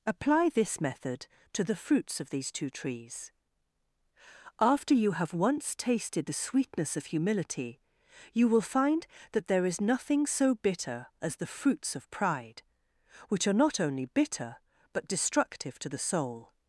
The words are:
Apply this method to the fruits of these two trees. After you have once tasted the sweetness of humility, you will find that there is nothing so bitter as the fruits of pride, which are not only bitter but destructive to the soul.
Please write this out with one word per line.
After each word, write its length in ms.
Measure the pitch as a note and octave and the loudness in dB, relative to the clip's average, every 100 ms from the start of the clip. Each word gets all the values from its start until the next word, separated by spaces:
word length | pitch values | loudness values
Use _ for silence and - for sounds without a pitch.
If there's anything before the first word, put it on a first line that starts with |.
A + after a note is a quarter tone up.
Apply 460 | - G3 C#4 D#4 E4+ | -4 -2 4 4 4
this 320 | A3+ G#3 - | 2 0 0
method 460 | C#3+ - C3+ B2+ - _ _ | -2 -2 -6 -8 -10 _ _
to 100 | - | -4
the 120 | F#3 | -2
fruits 440 | F#3+ - D4 - - | -2 2 2 2 -8
of 120 | D3 | -4
these 200 | C#3 B2+ | -6 -6
two 200 | - C#3 | -6 -6
trees. 600 | - C#3 A#2+ A#2 - - _ _ _ _ _ _ _ _ _ - - - - | -6 -6 -8 -10 -14 -16 _ _ _ _ _ _ _ _ _ -20 -20 -20 0
After 360 | A3+ C#4+ - | 2 2 4
you 160 | C4 G#3+ | 4 4
have 200 | E3 E3 | 0 -2
once 440 | E3+ G3+ D4+ - | 2 2 2 -4
tasted 520 | - A#3+ A#3 - E3+ | -6 -2 -2 -2 -4
the 60 | D3 | -4
sweetness 640 | D3 - C4+ C4 - D3+ | -6 0 0 0 -2 -4
of 120 | D#3 - | -4 -4
humility, 720 | D#3 F3+ G#3+ D#3 - A#2+ A#2 _ _ _ - - | -2 0 -2 -2 -8 -8 -12 _ _ _ -20 -4
you 160 | A#3 A#3+ | 2 6
will 140 | A3+ | 6
find 440 | - C4 C#4 D#4+ - - - | 4 2 4 2 -2 -20 -4
that 140 | - - | -4 0
there 180 | F#3 | 2
is 160 | F3+ E3+ | 2 0
nothing 440 | G#3 B3+ - D4 | 0 0 0 0
so 300 | C#4+ - C4+ | 2 2 2
bitter 520 | B3 G3 F3+ - A#2+ B2 _ | 4 0 -2 -6 -8 -10 _
as 140 | D#3+ | -6
the 160 | - - | -6 -10
fruits 460 | - C#4 G3 - C#3 | 0 0 0 -4 -8
of 120 | - | -12
pride, 500 | - G3 C#3+ A2+ - _ _ _ _ _ - - | -2 -2 -2 -6 -20 _ _ _ _ _ -20 -4
which 180 | G#3 | -2
are 140 | G#3 G3 | 2 4
not 220 | D4 - | 2 2
only 240 | D#3+ C3+ | -2 -2
bitter 560 | B2+ - D4 - A#2 A#2+ _ _ _ | -2 0 0 -2 -10 -12 _ _ _
but 140 | - - | -8 -4
destructive 680 | G3 - D4 - - C#3 - | -2 0 0 -2 -6 -12 -10
to 100 | D3+ | -10
the 120 | C#3+ | -6
soul. 520 | - F3+ C3 A#2 A#2 _ | -2 -2 -2 -8 -16 _